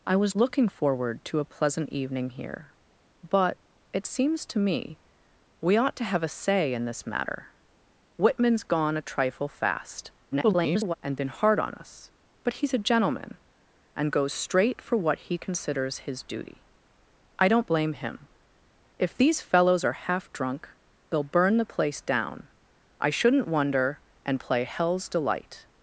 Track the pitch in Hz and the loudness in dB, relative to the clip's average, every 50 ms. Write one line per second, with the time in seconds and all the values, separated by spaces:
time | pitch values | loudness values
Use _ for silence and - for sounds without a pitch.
0 | _ - 190 196 208 202 - 196 226 262 - 285 247 202 - - 151 143 135 123 | _ 2 2 2 2 2 2 2 2 2 4 2 2 2 2 0 0 2 2 2
1 | 127 120 113 - _ - - 151 147 _ - - 151 147 147 165 156 - - 139 | -2 -4 -4 -6 _ -2 -2 -2 -2 _ -2 0 0 0 0 -2 -4 -4 -4 -6
2 | 131 131 135 131 127 127 127 131 - - - - 156 - _ _ _ _ _ _ | -4 -4 -4 -4 -4 -4 -6 -8 -8 -8 -10 -10 -12 -20 _ _ _ _ _ _
3 | _ _ _ _ - - - 196 185 180 - _ _ _ _ _ _ _ - 196 | _ _ _ _ -4 0 2 4 4 2 0 _ _ _ _ _ _ _ -6 -6
4 | - - - - 254 302 320 311 - - - 208 202 202 165 127 - - 160 _ | -6 -4 -2 0 0 0 0 -2 -6 -4 -2 0 2 2 0 -2 -4 -8 -14 _
5 | _ _ _ _ _ _ _ _ _ _ _ _ - 175 196 220 254 277 - - | _ _ _ _ _ _ _ _ _ _ _ _ 2 2 4 4 2 0 -2 -4
6 | 240 196 196 170 160 151 - - - - 196 196 160 135 123 117 120 117 117 - | -4 -2 0 -2 -2 -2 -6 -4 -2 0 2 2 2 0 0 -2 -2 -4 -6 -8
7 | - 113 110 - - - - - - - _ _ _ _ _ _ _ _ _ _ | -8 -8 -6 -6 -4 -6 -8 -8 -12 -20 _ _ _ _ _ _ _ _ _ _
8 | _ _ _ - 175 226 - - 240 240 233 214 - - 170 160 156 151 156 156 | _ _ _ 2 2 2 4 4 2 2 2 2 2 0 2 2 2 2 0 -2
9 | - - - - 131 131 - - 143 147 - - 113 101 82 - - - - - | -4 -4 -2 0 0 0 -2 -4 -8 -8 -4 -2 -2 -2 -2 -2 -8 -12 -16 -16
10 | - - _ _ _ _ - - - 220 185 175 170 135 170 208 220 180 170 _ | -16 -18 _ _ _ _ -4 2 2 2 2 2 2 2 0 0 0 -2 -4 _
11 | - 143 139 131 139 135 - - - 214 214 175 - 60 - - - - - - | -4 -6 -4 -4 -4 -6 -4 2 2 2 4 2 0 -4 -6 -14 -18 -20 -20 -20
12 | - - _ _ _ _ _ _ _ 240 - - - 269 - 226 202 - 240 233 | -20 -20 _ _ _ _ _ _ _ -6 -2 -2 -2 0 0 -2 0 2 2 4
13 | 220 165 123 82 - - - - _ _ _ _ _ _ _ _ _ _ _ - | 4 2 0 -2 -8 -12 -16 -18 _ _ _ _ _ _ _ _ _ _ _ -2
14 | 151 151 - 147 139 143 - - - - - 185 202 247 247 - - - 247 220 | -2 0 2 0 0 0 -2 -6 -6 0 2 2 4 2 0 -6 -4 -2 -2 0
15 | 170 156 143 - - - 180 170 - - 180 - - - 139 135 131 135 135 - | 2 0 0 -2 -2 -6 -6 -6 -4 -6 -6 -6 -4 -4 -2 -2 -2 -4 -6 -8
16 | - - 131 127 - - 110 117 - 50 - _ _ _ _ _ _ _ _ _ | -8 -8 -8 -8 -10 -10 -10 -10 -10 -12 -16 _ _ _ _ _ _ _ _ _
17 | _ _ _ _ _ _ _ - 190 190 220 233 233 - 165 156 156 156 147 - | _ _ _ _ _ _ _ 2 4 4 4 2 2 2 0 0 0 -2 -4 -6
18 | 135 117 65 - 143 _ _ _ _ _ _ _ _ _ _ _ _ _ _ - | -8 -10 -10 -10 -18 _ _ _ _ _ _ _ _ _ _ _ _ _ _ -4
19 | - 175 - - 247 302 320 - - - - 180 180 180 180 175 147 123 131 - | -4 -4 2 2 2 2 2 0 0 4 4 6 6 6 4 2 2 -2 -2 -2
20 | - - 180 185 - - - - 131 131 127 151 - - - _ _ _ _ _ | -4 -4 -4 -4 -4 -10 -8 -6 -4 -4 -4 -6 -10 -18 -20 _ _ _ _ _
21 | _ _ 170 151 143 143 - 170 180 190 220 233 226 - - - 156 151 143 - | _ _ -2 -2 -2 2 2 4 4 4 4 2 0 -2 -2 -2 -2 -2 -2 -6
22 | _ - 131 117 107 - - - - - _ _ _ _ _ _ _ _ _ _ | _ -2 0 0 -2 -4 -8 -12 -16 -20 _ _ _ _ _ _ _ _ _ _
23 | - 151 147 - - 233 262 285 - - 165 151 143 143 139 131 127 135 147 - | -2 0 0 2 2 4 4 4 2 2 0 0 0 2 2 0 0 0 -2 -6
24 | _ _ _ _ _ - 135 127 - - 131 120 127 - - - 170 170 180 185 | _ _ _ _ _ -4 -4 -4 -2 -2 -2 -2 -2 -4 -4 -2 -2 0 0 -2
25 | - - - 175 147 113 95 - - _ - - - _ _ _ | -4 -4 -4 -2 0 0 -2 -2 -4 _ -20 -20 -20 _ _ _